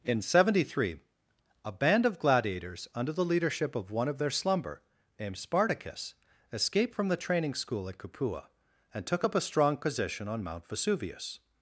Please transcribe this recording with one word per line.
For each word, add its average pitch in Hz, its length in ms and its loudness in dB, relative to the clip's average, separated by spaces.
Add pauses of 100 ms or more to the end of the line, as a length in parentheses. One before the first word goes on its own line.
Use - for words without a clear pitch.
In 113 200 0
seventy 185 440 6
three 90 320 -2 (640)
a 107 80 -6
band 185 360 4
of 196 100 0
gladiators, 98 800 2
under 127 160 -2
the 175 140 0
leadership 170 500 0
of 98 160 -4
one 117 160 0
of 143 100 -4
their 143 140 0
slumber, 170 500 -2 (380)
named 101 180 -6
SPARTACUS - 800 -2 (360)
escaped 196 440 0
from 196 160 0
the 180 80 2
training 165 360 0
school 98 360 -4
at 92 80 -10
Capua 98 500 -6 (460)
and 101 120 -6
took 175 200 0
up 170 100 0
a 190 60 2
strong 147 360 2
position 117 520 -4
on 110 160 -4
Mount 85 200 -8
Vesuvius. - 760 -4 (220)